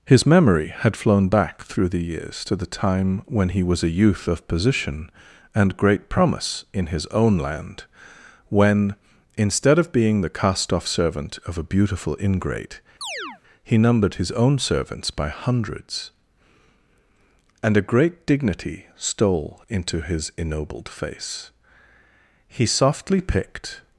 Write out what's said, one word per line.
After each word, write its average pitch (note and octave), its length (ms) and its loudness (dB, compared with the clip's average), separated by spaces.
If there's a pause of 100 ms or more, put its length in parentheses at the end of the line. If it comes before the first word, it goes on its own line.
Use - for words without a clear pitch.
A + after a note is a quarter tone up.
His C3 200 6
memory A2+ 440 4
had - 280 -2
flown G2+ 320 2
back G2 340 0
through - 280 -2
the F2 120 -2
years E2 440 -8
to G2+ 100 -2
the F2+ 100 -6
time F#2+ 600 -2
when G2 240 0
he F#2 140 0
was F2 200 0
a E2+ 80 2
youth F#2 380 2
of E2+ 200 -4
position E2 640 -2 (440)
and G2 220 2
great G2+ 320 2
promise - 640 -2
in F2+ 160 -4
his D#2 200 -4
own A2 300 4
land; D2 480 -8 (640)
when, G2+ 460 4 (420)
instead C3+ 440 2
of E3 120 -2
being A2 300 2
the D#2+ 80 -2
cast - 420 -2
off F2+ 140 -2
servant D#2 640 -2
of F2 100 -8
a E2 60 -6
beautiful F#2+ 560 0
ingrate, F2 600 -2 (840)
he A2+ 160 2
numbered A2+ 380 4
his F2+ 160 -4
own C3 260 2
servants - 500 -4
by D2 220 -6
hundreds. - 800 -6 (1500)
And G#2+ 120 2
a G2+ 140 2
great E3 380 2
dignity G#2+ 680 -2
stole - 760 -2
into F2+ 320 -4
his D#2+ 340 -4
ennobled D#2 540 -6
face. - 600 -10 (960)
He A#2 200 -2
softly D3 560 0
picked - 580 -6 (180)